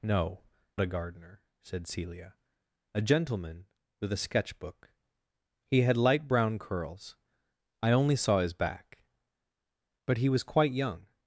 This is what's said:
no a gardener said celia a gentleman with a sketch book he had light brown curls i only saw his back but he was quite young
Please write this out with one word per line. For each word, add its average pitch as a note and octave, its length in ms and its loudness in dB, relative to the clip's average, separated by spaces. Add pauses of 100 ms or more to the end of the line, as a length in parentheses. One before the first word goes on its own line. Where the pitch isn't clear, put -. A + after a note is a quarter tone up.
no F#2+ 420 0 (360)
a G2 60 2
gardener F2 560 -8 (180)
said F2 260 -8
celia F2 480 -10 (600)
a G#2+ 80 0
gentleman G#2+ 640 -2 (340)
with G2+ 120 -4
a G2+ 40 -2
sketch - 420 -4
book - 340 -16 (720)
he B2+ 180 4
had B2 140 4
light C3+ 320 2
brown A2+ 300 2
curls F2 580 -8 (680)
i A2+ 80 2
only C#3 260 4
saw G#2 220 2
his F2 160 0
back - 500 -6 (1000)
but B2 120 0
he B2+ 100 2
was C3 160 2
quite D3+ 280 2
young B2+ 360 -6 (180)